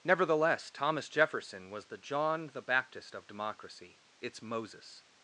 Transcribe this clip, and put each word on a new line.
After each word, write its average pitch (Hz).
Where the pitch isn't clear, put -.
Nevertheless, 160
Thomas 147
Jefferson 107
was 104
the 110
John 156
the 135
Baptist -
of 95
democracy, 101
its -
Moses. 113